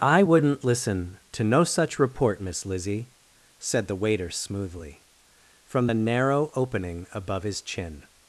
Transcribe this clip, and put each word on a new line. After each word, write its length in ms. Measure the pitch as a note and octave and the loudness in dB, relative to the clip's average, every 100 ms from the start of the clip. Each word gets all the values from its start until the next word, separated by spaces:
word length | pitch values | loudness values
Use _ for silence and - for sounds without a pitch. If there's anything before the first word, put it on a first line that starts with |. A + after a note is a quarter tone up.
"I 220 | C3+ E3+ | 6 6
wouldn't 420 | F#3+ E3 D3 C#3+ | 8 6 6 2
listen 540 | B2+ A#2+ - F#2+ F2+ F#2+ _ | 0 0 0 -2 -4 -12 _
to 100 | - | -2
no 220 | A2 C3 | 2 4
such 340 | E3+ - D#3 - | 4 0 -2 0
report, 420 | C3 B2+ B2 F#2+ | 0 2 0 0
Miss 280 | F#2+ E2+ G2 | -6 -8 -6
Lizzie," 420 | F#2 F#2 G#2 A#2+ _ _ _ _ _ | -6 -4 -6 -8 _ _ _ _ _
said 280 | - B2 G2+ | -2 -2 -2
the 80 | |
waiter 340 | F#2+ G#2+ G#2 F2 | -2 0 0 -2
smoothly, 800 | - - G2+ F#2+ E2+ D#2 D2 _ _ _ _ _ _ | -8 -8 -6 -6 -10 -16 -18 _ _ _ _ _ _
from 220 | _ B2+ | _ 0
the 100 | A#2+ | 2
narrow 560 | A2+ A2 A#2+ C3+ C#3 D3+ | 2 2 2 2 2 0
opening 520 | C3 B2+ G#2+ F2+ E2+ - | -2 -2 -4 -6 -8 -10
above 320 | G#2+ F#2 F#2+ | -10 -6 -4
his 160 | G#2 F#2 | -4 -8
chin. 440 | - - E2+ D2 - _ | -8 -8 -8 -12 -20 _